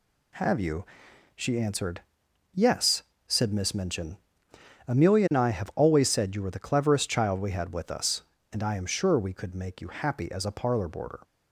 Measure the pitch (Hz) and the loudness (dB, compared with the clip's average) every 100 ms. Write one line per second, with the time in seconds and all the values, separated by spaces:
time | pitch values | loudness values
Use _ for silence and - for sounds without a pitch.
0 | _ _ _ - - 165 85 78 - - | _ _ _ -4 0 0 0 -4 -8 -20
1 | - - _ - - 117 110 - 92 87 | -20 -20 _ -8 -2 0 -2 -2 -6 -6
2 | _ _ _ _ _ 185 240 - - - | _ _ _ _ _ 2 2 2 0 -2
3 | _ _ _ - 113 101 95 104 92 - | _ _ _ 0 0 0 -2 -4 -4 -6
4 | 82 - _ _ _ - - - - 123 | -8 -12 _ _ _ -20 -20 -16 0 4
5 | 175 214 185 135 120 110 92 - 156 151 | 6 6 4 4 2 0 -6 2 6 6
6 | 127 - 101 101 98 - - 143 143 143 | 4 2 0 -2 -6 -8 -2 0 4 2
7 | - - 107 95 98 90 85 85 - 78 | 2 0 0 0 -2 -4 -4 -6 -6 -4
8 | - - _ _ _ 107 107 104 90 - | -4 -4 _ _ _ -4 -4 -4 -4 0
9 | 190 147 95 95 95 92 92 - - - | 2 2 0 -6 -8 -8 -8 -10 -14 -4
10 | 151 - 85 95 101 - 123 123 87 - | -4 -4 -6 -4 -6 -4 -2 0 -2 -6
11 | - - _ _ _ | -10 -12 _ _ _